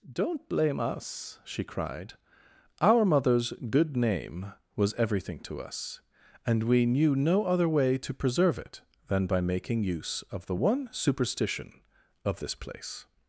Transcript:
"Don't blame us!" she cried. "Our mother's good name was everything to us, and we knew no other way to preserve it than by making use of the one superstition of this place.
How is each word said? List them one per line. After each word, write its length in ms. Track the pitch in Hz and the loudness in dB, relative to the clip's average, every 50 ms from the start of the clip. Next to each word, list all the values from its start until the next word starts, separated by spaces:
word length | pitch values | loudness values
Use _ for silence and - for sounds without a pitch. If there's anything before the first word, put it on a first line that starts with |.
| _ 151 | _ -8
"Don't 360 | 120 - 202 330 349 285 - _ | -2 -2 -2 0 -2 -6 -6 _
blame 300 | 175 151 160 151 139 139 | 0 2 2 2 2 0
us!" 600 | 120 127 - - - - - - - - - - _ | -2 -4 -4 -6 -8 -12 -12 -12 -14 -14 -16 -18 _
she 200 | - - - 95 | -10 -6 -6 -6
cried. 500 | - - 98 82 76 64 78 92 113 - _ _ _ _ _ _ - _ _ _ _ _ _ | -4 -4 -6 -4 -4 -6 -10 -12 -14 -16 _ _ _ _ _ _ -20 _ _ _ _ _ _
"Our 260 | - 185 233 240 220 | 4 4 6 6 6
mother's 460 | 190 156 139 127 135 123 120 120 - - - - 110 | 6 4 4 6 4 4 4 2 -2 -8 -8 -6 2
good 260 | 113 143 165 156 139 | 2 2 2 4 2
name 580 | 123 120 113 98 78 58 53 67 90 95 104 - _ _ _ _ | 0 2 2 2 0 -2 -6 -8 -8 -8 -10 -12 _ _ _ _
was 180 | - 101 101 - | 0 0 0 2
everything 440 | - 117 104 110 95 - - 82 73 | 0 0 0 0 -2 -2 -4 -10 -10
to 200 | - - 80 69 | -8 -10 -8 -8
us, 400 | 65 - - - - - - - _ _ _ _ _ - - - _ | -8 -10 -10 -10 -10 -12 -14 -16 _ _ _ _ _ -20 -20 -6 _
and 180 | 123 117 110 113 | 0 0 0 4
we 220 | 117 123 123 120 | 4 4 4 4
knew 300 | 120 123 139 156 151 139 | 4 4 4 4 2 2
no 300 | 135 139 160 180 202 214 | 2 2 2 2 2 2
other 240 | - 180 180 175 165 | 0 2 2 2 2
way 280 | 156 147 135 127 131 131 | 2 2 2 2 2 0
to 140 | - - 135 | -2 -8 -6
preserve 440 | _ - 131 123 160 185 180 127 | _ -2 0 2 4 2 2 2
it 240 | - - - - - _ _ _ _ _ | 0 -8 -12 -18 -20 _ _ _ _ _
than 200 | - 98 95 95 | -2 0 0 2
by 140 | 90 98 92 | 2 2 2
making 420 | 90 90 90 92 - - 120 113 104 | 2 2 0 -2 -2 -2 -2 0 0
use 400 | 95 87 78 73 - - - - _ | 0 -2 -4 -4 -8 -8 -8 -8 _
of 140 | - 87 - | -10 -10 -4
the 100 | - 92 | -4 -2
one 340 | 90 117 190 247 285 269 233 | 0 2 2 0 0 -4 -8
superstition 920 | - - - - 131 - 127 - - - 113 - - - - - - _ _ _ _ _ _ _ _ _ _ | -8 -2 0 0 2 2 -2 -2 0 -2 -2 -2 -2 -8 -10 -14 -18 _ _ _ _ _ _ _ _ _ _
of 160 | 104 92 - | -4 -4 -2
this 140 | 73 65 - | -6 -8 -8
place. 520 | - - - - - - - - - - _ _ _ _ | -10 -10 -12 -12 -12 -12 -14 -14 -14 -18 _ _ _ _